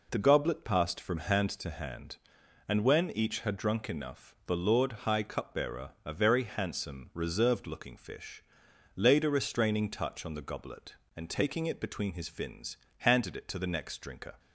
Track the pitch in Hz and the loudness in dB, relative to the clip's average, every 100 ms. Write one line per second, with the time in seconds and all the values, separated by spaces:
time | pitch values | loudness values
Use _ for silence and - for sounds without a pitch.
0 | _ 113 135 147 147 160 - 92 87 - | _ 2 6 6 6 -2 2 2 2 -2
1 | - 85 - 101 98 - 82 76 71 57 | -4 -4 2 4 4 -2 -8 -6 -8 -8
2 | 69 - _ _ _ _ - 104 113 151 | -12 -16 _ _ _ _ -2 2 4 4
3 | 175 - 110 - 110 101 107 113 - 80 | 2 0 0 0 -4 0 0 0 -2 -6
4 | 64 - - _ - 87 92 117 131 107 | -6 -10 -18 _ -4 0 4 4 2 -2
5 | - 110 104 - - - 65 60 67 _ | 0 0 0 -4 -4 -4 -4 -4 -10 _
6 | - 78 107 123 117 - 92 - 76 67 | -10 2 4 4 0 -4 -4 -4 -8 -10
7 | 64 85 85 87 120 120 87 76 - 60 | -10 -2 -2 2 2 2 -4 -10 -10 -14
8 | - - - - _ _ - _ _ - | -12 -12 -12 -16 _ _ -20 _ _ 2
9 | 110 147 151 143 - - 110 107 104 - | 6 6 4 0 0 0 2 2 -2 -2
10 | 80 - 85 76 71 69 67 58 - - | -6 -4 -8 -8 -6 -8 -8 -14 -16 -20
11 | _ - 82 - 143 165 165 - 110 - | _ -12 -6 0 0 0 -4 -4 -6 -4
12 | 101 87 82 - 71 53 60 - _ _ | -4 -4 -10 -8 -8 -8 -14 -14 _ _
13 | 123 123 - - - 90 90 85 - - | 4 4 2 -8 -8 -4 -2 -2 -4 -12
14 | 71 65 - - _ | -12 -12 -14 -16 _